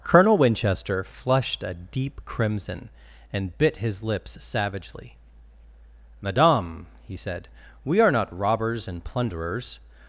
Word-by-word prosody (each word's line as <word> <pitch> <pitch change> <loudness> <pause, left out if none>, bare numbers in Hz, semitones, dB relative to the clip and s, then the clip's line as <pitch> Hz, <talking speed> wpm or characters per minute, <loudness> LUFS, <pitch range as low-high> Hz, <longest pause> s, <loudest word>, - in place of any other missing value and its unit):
Colonel 200 +5 +8
Winchester 100 - +2
flushed 130 +4 0
a 90 - -6
deep 130 +11 -7
crimson, 105 -4 -3 0.4
and 95 -3 -5
bit 155 +1 +3
his 105 -1 -3
lips 110 -3 -4
savagely. 100 -9 -4 1.1
"Madame," 100 - +3 0.2
he - - -11
said, - - -8 0.3
"we 170 +11 +2
are 225 -2 +8
not 105 - 0
robbers 110 +2 -1
and 85 -2 -9
plunderers. 85 - -4
105 Hz, 120 wpm, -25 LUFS, 95-130 Hz, 1.1 s, Colonel